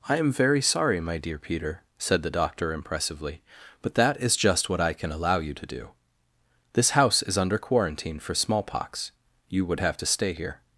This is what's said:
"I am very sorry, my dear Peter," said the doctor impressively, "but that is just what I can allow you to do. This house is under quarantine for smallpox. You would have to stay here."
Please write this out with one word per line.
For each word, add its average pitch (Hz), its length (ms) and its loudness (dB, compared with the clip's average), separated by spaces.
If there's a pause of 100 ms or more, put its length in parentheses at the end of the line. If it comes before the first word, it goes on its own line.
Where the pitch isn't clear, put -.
"I 139 80 4
am 156 140 2
very 135 300 4
sorry, 135 380 2
my 82 180 -4
dear 78 200 -6
Peter," 78 460 -6 (140)
said 87 260 0
the 78 80 -2
doctor 82 420 -2
impressively, 78 680 -6 (400)
"but - 140 -4
that 127 240 4
is 123 160 2
just - 340 2
what 87 120 0
I 82 120 2
can 80 180 -6
allow 82 280 0
you 76 140 -6
to - 120 -12
do. 60 240 -10 (840)
This - 180 4
house 139 300 6
is 95 160 -2
under 95 200 2
quarantine 82 600 0
for - 140 -8
smallpox. - 760 -2 (360)
You 95 180 0
would 85 140 -2
have 85 200 0
to - 80 -8
stay - 280 0
here." 82 280 -8 (160)